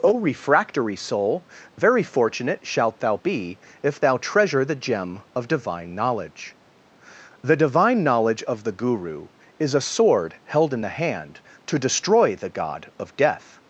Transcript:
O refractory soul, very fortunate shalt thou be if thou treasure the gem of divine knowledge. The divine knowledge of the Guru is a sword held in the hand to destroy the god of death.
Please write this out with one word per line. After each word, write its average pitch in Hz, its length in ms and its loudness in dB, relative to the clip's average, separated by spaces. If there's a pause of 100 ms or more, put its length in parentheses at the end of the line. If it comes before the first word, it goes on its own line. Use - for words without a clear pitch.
O 208 140 4
refractory 139 760 0
soul, 110 520 -2 (300)
very 220 240 4
fortunate 123 640 0
shalt 113 360 0
thou 110 160 0
be 98 420 -4 (240)
if 143 180 -2
thou 131 160 4
treasure 147 480 2
the 139 160 -4
gem 95 440 -4 (120)
of 120 100 -6
divine 87 480 -4
knowledge. 104 640 -6 (880)
The 143 160 4
divine 175 440 4
knowledge 113 420 2
of 110 200 -4
the 110 80 -2
Guru 92 560 -4 (300)
is 143 160 -2
a 139 80 2
sword 120 600 2
held 151 280 0
in 117 120 -4
the 98 100 -6
hand 90 480 -6 (280)
to 160 100 -2
destroy 143 580 2
the 92 140 -8
god 78 500 -8
of - 160 -12
death. - 540 -2